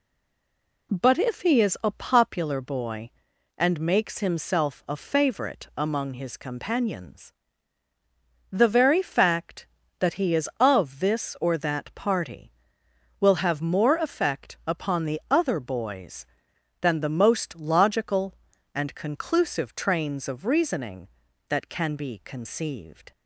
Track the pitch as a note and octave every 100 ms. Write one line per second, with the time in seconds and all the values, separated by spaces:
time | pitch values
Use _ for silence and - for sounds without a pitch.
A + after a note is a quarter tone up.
0 | _ _ _ _ _ _ _ _ _ F#3
1 | B3 C4 A4+ - F4 C4+ G3+ - G#3+ -
2 | - B3 A#3 - D#3 C#3 B2+ C3+ A#2 A2
3 | A#2 _ _ _ _ _ F3+ D#3+ D#3+ G3
4 | A3 - G3 E3+ - F3 D3 - - C#3+
5 | - C#4+ C#4+ G#3 G2+ - - - D#3 D3
6 | C#3 B2 C3 - C3+ B2 - A#3+ A#3 G#2+
7 | E2+ - - _ _ _ _ _ _ _
8 | _ _ _ _ _ F#3+ A#3 A#3 C4 E4+
9 | F#4 - F#3 E3+ - - - _ _ _
10 | - - F#3+ D#3+ - _ C4 C4 C#3+ C3+
11 | F#3 A3+ - - F3 D#3+ D3+ D3 - -
12 | G#3 F#3 D3 C2 G#1+ _ _ _ _ _
13 | _ _ G3 F3+ F3+ D3+ E3 F3+ A#3+ D#4+
14 | D#4+ - D#3+ C3+ - - - F3 - F3
15 | D#3+ D3+ _ D4 D#4 F3 B2 B2+ A2+ F#2+
16 | F2+ - - _ _ _ _ _ F3+ E3
17 | D3 D#3 G#3+ A#3 - E3+ D#3 E3 G#3 A3
18 | - G3 F#3+ _ _ _ _ C#3 C#3+ -
19 | D3+ D3 - E4 E4 - B2 - - E3+
20 | D3+ C#3 C3+ C3 F#3+ D#4 E4 D3+ A#2 F#2
21 | F2 _ _ _ _ D3 - - D#3 D3
22 | C#3+ G#2+ - B2+ A2+ - D#3+ B2+ E2 -
23 | - _